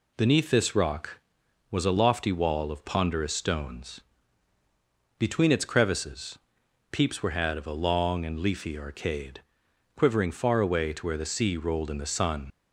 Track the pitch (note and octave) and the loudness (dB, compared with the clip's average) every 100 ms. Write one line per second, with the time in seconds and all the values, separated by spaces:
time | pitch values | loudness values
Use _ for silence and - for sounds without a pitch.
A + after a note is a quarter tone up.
0 | _ - A2 D3+ D3 A#2+ - G#2+ E2 D2+ | _ 0 4 4 4 2 4 2 0 -2
1 | - - _ _ _ _ _ F#2+ F#2+ F#2+ | -10 -16 _ _ _ _ _ -2 0 4
2 | A#2 A#2+ G#2 F2 E2 D#2 D2+ D2+ - F#2+ | 4 4 -2 0 0 0 -2 -6 -4 0
3 | F2+ D#2+ D2+ - - D#2+ C#2 B1 - - | 0 0 -4 -2 -2 -2 -4 -12 -14 -18
4 | _ _ _ _ _ _ _ _ _ _ | _ _ _ _ _ _ _ _ _ _
5 | _ _ A2 - D#3+ C3 - B2 G#2 F2 | _ _ -2 2 4 4 4 4 4 2
6 | - C2+ - - _ _ _ _ _ - | -4 -12 -14 -16 _ _ _ _ _ 0
7 | C#3 - F#2+ E2 E2 D#2 D2 D#2 E2+ F2 | 0 0 -4 -2 -2 -2 -6 -2 2 2
8 | F2 F2 E2 D#2+ G2 F2+ E2+ D2 D2 - | 2 0 -4 -2 -2 -2 -6 -8 -10 -6
9 | F2 D2 C2+ C2+ _ _ _ _ _ - | -6 -4 -8 -16 _ _ _ _ _ 0
10 | D3 A2+ F#2 - B2 A#2 G2 F2 D#2 D2+ | 2 4 -2 0 2 2 2 2 0 -4
11 | F2 D#2 D#2 - A2 E2+ E2 D#2+ D#2 D2 | -4 -4 -4 -2 0 0 -2 -2 -2 -6
12 | C#2+ - F2 D2+ C#2 _ _ | -6 -2 -2 -2 -8 _ _